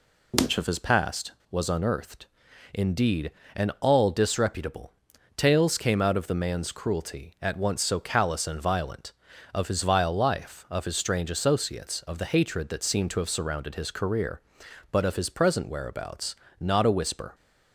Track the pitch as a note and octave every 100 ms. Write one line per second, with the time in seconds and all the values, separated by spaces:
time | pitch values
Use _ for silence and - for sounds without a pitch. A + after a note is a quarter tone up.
0 | _ _ _ - - - F2 E2+ - A#2
1 | - - - _ _ F2+ F2 E2+ G#2 D#2
2 | - - - _ _ - - - F#2+ F2
3 | B2 F2 D2 _ - - G2+ - B2+ C#3
4 | G#2 F2 G#2+ - A2 - D#2 - - _
5 | _ _ _ - C#3 D3+ E3 - B2 G#2
6 | G2 G2 F#2 F2+ F2 F2 E2+ - A#2+ E2+
7 | - - E2+ _ G2 F#2 G2+ F#2+ - F#2
8 | - A#2+ F#2+ D#2+ - D#2 F2 F#2 D2 -
9 | - _ _ - - - F#2 F#2+ F2+ F#2+
10 | E2+ F2+ C3 G#2 - - - F2+ F2+ E2+
11 | - F#2 E2 E2+ C#3 D3 - B1 - -
12 | - E2+ - D#3+ D#3+ F2+ D2 D#2 - G#2+
13 | F2+ - E2+ - D#2 D2+ D2 D#2+ - -
14 | F#2+ A2 C#2+ - _ _ - - - G2+
15 | F#2+ F#2 F2+ - F3 C3 - D2 B1+ -
16 | G1+ - - - - _ F2 G2 A2 F#2+
17 | D#2+ - - - _ _ _